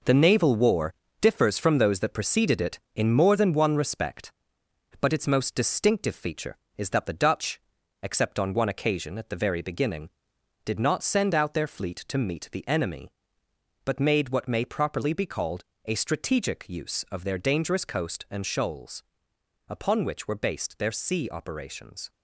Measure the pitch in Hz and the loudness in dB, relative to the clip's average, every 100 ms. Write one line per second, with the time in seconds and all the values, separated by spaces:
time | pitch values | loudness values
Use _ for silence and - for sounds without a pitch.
0 | - 135 165 214 156 110 120 87 78 - | 6 6 8 6 4 6 4 4 0 -6
1 | _ _ 220 - 113 - 165 147 107 95 | _ _ 2 6 2 4 2 6 4 4
2 | 110 - - 220 214 113 85 - _ - | -2 -2 0 2 2 2 0 -4 _ 0
3 | 110 120 180 202 202 151 151 151 143 - | 2 6 6 6 4 4 2 2 -2 -4
4 | 73 - - _ _ _ _ _ _ - | -6 -6 -20 _ _ _ _ _ _ -2
5 | 135 156 - 139 - - 117 - 208 220 | 0 0 2 0 0 -2 -2 2 2 2
6 | - - 90 78 - - _ - 101 113 | -2 -4 -8 -6 -12 -12 _ -8 -2 -2
7 | - 87 151 156 - - _ _ _ _ | -2 0 2 2 -4 -10 _ _ _ _
8 | 101 - 113 - 98 98 110 95 117 92 | -8 -2 -2 0 0 2 0 0 -2 -2
9 | 76 101 - 87 101 87 82 85 127 80 | -6 -10 -8 -2 0 0 -4 -2 -2 -2
10 | 78 _ _ _ _ _ - 101 127 180 | -10 _ _ _ _ _ -6 0 0 0
11 | - 202 202 165 151 156 151 - 90 87 | 0 0 2 2 0 -2 -4 -4 -6 -6
12 | - 135 104 85 - 98 - 156 110 73 | -6 -4 -2 -6 -8 -10 -2 -2 -2 -4
13 | - _ _ _ _ _ _ _ - 131 | -14 _ _ _ _ _ _ _ -6 0
14 | 147 151 131 127 - 117 120 - 147 127 | 2 2 2 -2 0 -2 -2 -2 -2 0
15 | 139 156 196 - 82 90 - _ - 113 | -2 -2 -4 -4 -4 -4 -10 _ -6 -6
16 | - 151 - 262 - 85 - 87 62 - | -2 -4 0 0 0 -6 -8 -8 -6 -8
17 | - 92 95 95 135 147 160 185 - - | -8 -6 -4 -2 0 0 0 -4 -2 -4
18 | 85 - - 101 98 - 104 71 58 - | -4 -8 -8 -8 -4 -2 -2 -4 -12 -16
19 | _ _ _ _ _ _ _ - - 226 | _ _ _ _ _ _ _ -6 0 0
20 | 120 - - 107 110 76 - - 107 - | 0 -4 -6 -2 -2 -4 -8 -4 -4 -4
21 | - 180 123 85 - 78 69 - 55 - | -4 -2 -2 -8 -8 -10 -10 -14 -14 -14
22 | - _ | -16 _